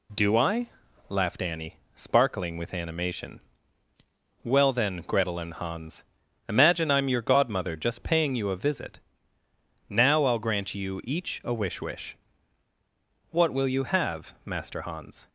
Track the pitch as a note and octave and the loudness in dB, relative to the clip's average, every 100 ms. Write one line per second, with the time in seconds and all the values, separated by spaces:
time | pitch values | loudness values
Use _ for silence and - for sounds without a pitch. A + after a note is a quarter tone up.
0 | _ G#2 G#2 A2 D3 A3+ A#3+ - _ _ | _ 0 4 6 4 2 -4 -12 _ _
1 | - G2 F2+ - F2 D#2+ D#2+ - _ - | -4 0 0 -2 -6 -4 -8 -12 _ -10
2 | - A#2 C3 - F2 E2+ E2+ F2+ E2+ E2 | 2 4 4 0 -4 -4 -4 -4 -4 -4
3 | F2+ - - - _ _ _ _ _ _ | -4 -4 -10 -14 _ _ _ _ _ _
4 | _ _ _ _ A#2+ C#3 C#3+ B2 G#2 F2+ | _ _ _ _ 2 4 4 2 0 -2
5 | - G2+ F2+ F2 E2+ E2 F2 E2 D#2+ - | 0 2 2 -2 -6 -6 -6 -6 -8 -14
6 | _ _ _ _ - G#2+ D#3 E3+ D#3 C#3 | _ _ _ _ -2 4 4 4 0 2
7 | C#3 B2 A2+ C3+ B2+ G2 F2+ D#2+ A#2 - | 2 0 4 4 4 0 -2 -2 -4 -4
8 | - D#3+ D3+ B2+ G2+ F#2+ C#3 C#3+ - - | 0 0 2 0 -2 0 -2 -4 -10 -14
9 | _ _ _ _ _ _ _ _ _ G2+ | _ _ _ _ _ _ _ _ _ 2
10 | C3 D#3 C#3 A#2 A2 G#2 G2 G2+ F#2+ F#2+ | 4 4 4 2 0 -2 -2 -4 -4 -4
11 | - D#3+ - - - A#2 F#2+ - E2 - | -4 -4 -4 -8 -4 0 -2 -2 -8 -8
12 | - - _ _ _ _ _ _ _ _ | -12 -14 _ _ _ _ _ _ _ _
13 | _ _ _ D#3+ E3 B2+ C3+ C3 C3 F#3 | _ _ _ 2 4 4 0 0 0 0
14 | A#2+ E2 - - - F2 - E2 F2 D#2+ | 0 -4 -10 -16 -6 -6 -4 -6 -6 -8
15 | - - - | -10 -16 -18